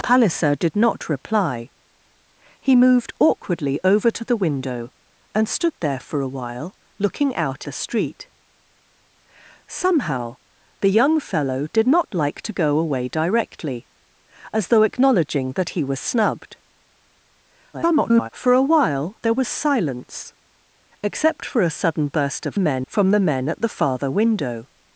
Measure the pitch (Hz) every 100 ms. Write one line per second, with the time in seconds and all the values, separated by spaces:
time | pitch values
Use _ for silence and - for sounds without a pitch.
0 | - 254 214 - 151 147 165 202 226 -
1 | - 147 - 214 170 120 117 _ _ _
2 | _ _ _ _ _ _ - 247 254 247
3 | - - 302 - - 175 143 139 185 208
4 | 233 - - 233 170 139 127 123 117 _
5 | _ _ _ 214 226 - 339 _ 147 135
6 | - 147 135 135 120 120 165 _ _ _
7 | 196 - 285 - 147 131 - - - 233
8 | 151 - - _ _ _ _ _ _ _
9 | _ _ _ _ - - _ - 359 339
10 | 160 131 117 120 _ _ _ _ 196 202
11 | 269 320 - 170 139 131 151 220 220 330
12 | - 175 147 - - 190 156 147 160 135
13 | 127 156 165 226 - - 151 123 - _
14 | _ _ _ - - 202 - 220 214 -
15 | 269 226 156 139 131 135 180 180 139 135
16 | - 240 196 120 - - _ _ _ _
17 | _ _ _ _ _ _ _ - 339 311
18 | - 233 226 - 254 254 269 320 202 139
19 | 165 - 226 233 262 - 294 269 156 123
20 | 123 - - _ _ _ _ _ _ _
21 | 208 - 311 - - 254 175 - 170 160
22 | 147 160 143 - 139 202 175 131 131 -
23 | 190 208 180 131 131 - 226 - 147 127
24 | 135 165 226 208 131 117 120 _ _